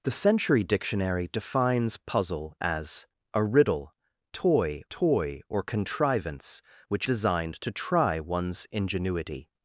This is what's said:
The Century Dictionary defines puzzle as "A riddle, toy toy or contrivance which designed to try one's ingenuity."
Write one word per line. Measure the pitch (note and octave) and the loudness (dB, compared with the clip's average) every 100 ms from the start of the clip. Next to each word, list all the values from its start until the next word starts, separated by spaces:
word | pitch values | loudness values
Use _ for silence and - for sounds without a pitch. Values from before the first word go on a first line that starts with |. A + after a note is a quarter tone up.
The | - | -2
Century | - G3+ A3 - C3 | 2 4 4 4 2
Dictionary | F#2 G2+ - G#2 F#2+ F2+ F2 | 4 0 0 -2 0 0 -2
defines | A2+ - C3+ B2+ B2 A#2 - | -6 -2 2 2 2 0 -4
puzzle | - A#2 F#2 E2 D#2 - | -2 0 0 -4 -6 -4
as | F2+ D#2+ D#2 - - _ _ | -2 -2 -2 -6 -6 _ _
"A | A2 | -2
riddle, | G#2+ C3 C3 D#2 C#2+ _ _ _ _ | 4 4 4 2 -4 _ _ _ _
toy | - F#3 D3 E2 D2 - | -2 4 4 2 -4 -12
toy | - E3+ A#2+ D2+ C#2+ - | -2 2 2 0 -6 -6
or | G#2 | -6
contrivance | - G#2+ G2 - D3 B2 D#2+ C#2 - - _ - _ | -2 -2 -2 0 0 0 -4 -6 -6 -6 _ -20 _
which | G2+ | -2
designed | - A#2 G2+ E2+ E2 - | 0 0 2 0 -2 -6
to | - | -6
try | - - F3 B2+ D#2+ | -6 -2 2 2 0
one's | D#2 F2+ F2+ F2 - | -2 -2 -2 -4 -6
ingenuity." | G#2+ F#2+ F#2+ F#2 F2 D#2 C#2+ - _ | -4 -2 -2 -2 -2 -4 -10 -12 _